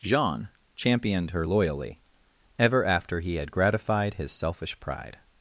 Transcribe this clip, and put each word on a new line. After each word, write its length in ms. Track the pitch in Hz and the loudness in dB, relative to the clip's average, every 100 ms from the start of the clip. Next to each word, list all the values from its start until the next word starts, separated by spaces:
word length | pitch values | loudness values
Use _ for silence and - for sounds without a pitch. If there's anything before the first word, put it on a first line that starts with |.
Jean 460 | 98 135 117 64 101 _ _ - | 2 2 2 -2 -10 _ _ -4
championed 560 | 123 120 113 95 85 | 0 2 2 0 -2
her 140 | 87 | -2
loyally, 560 | 82 101 87 71 62 - _ _ _ _ _ - | 0 2 2 0 -8 -12 _ _ _ _ _ 2
ever 260 | 117 127 | 4 4
after 340 | 98 87 - 87 | 4 2 0 -4
he 160 | 90 | -2
had 160 | 85 73 | -4 -2
gratified 640 | 92 98 107 - 107 104 | 2 4 2 0 0 0
his 160 | - 71 | -4 -6
selfish 480 | - 82 85 82 - | -2 -4 -4 -10 -10
pride. 380 | - 67 - - _ _ | -8 -8 -10 -18 _ _